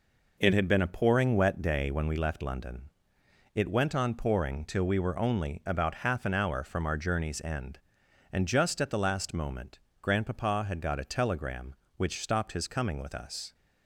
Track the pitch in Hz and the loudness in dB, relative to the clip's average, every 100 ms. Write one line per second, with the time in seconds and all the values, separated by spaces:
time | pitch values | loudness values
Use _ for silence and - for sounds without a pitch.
0 | _ _ _ _ 101 101 92 98 90 - | _ _ _ _ 4 6 4 4 4 4
1 | 117 120 127 107 95 - 85 73 69 71 | 4 6 4 4 4 4 0 0 0 0
2 | 76 80 78 - 71 65 60 62 65 _ | 0 0 0 -2 -6 -6 -8 -12 -14 _
3 | _ _ _ _ _ - 95 107 147 143 | _ _ _ _ _ -2 2 2 2 0
4 | 123 120 117 104 71 69 76 101 90 98 | 0 0 0 2 0 -4 -4 0 2 2
5 | 90 - 120 113 76 - - 87 80 - | 0 0 0 2 -2 -4 -4 0 0 0
6 | 123 123 98 95 98 67 - 90 78 78 | -2 -2 0 0 0 -2 -4 -4 -2 -2
7 | 87 87 80 76 80 76 65 71 _ _ | 0 0 0 -4 -4 -6 -6 -14 _ _
8 | _ _ _ 92 90 123 175 - 139 110 | _ _ _ -2 2 2 2 -2 -2 0
9 | 95 95 - 85 73 64 60 - _ _ | 0 0 -2 -4 -4 -6 -12 -18 _ _
10 | - 101 110 117 113 104 104 87 78 71 | 0 0 0 -4 -2 0 -2 -2 -2 -4
11 | 65 - 120 80 69 64 64 - _ - | -4 -2 0 -2 -4 -8 -12 -16 _ -4
12 | 90 - - 110 - 87 - - 120 73 | -2 -2 -2 -2 -2 -6 -4 -2 -2 -4
13 | 69 60 60 - - _ _ _ | -6 -10 -10 -12 -12 _ _ _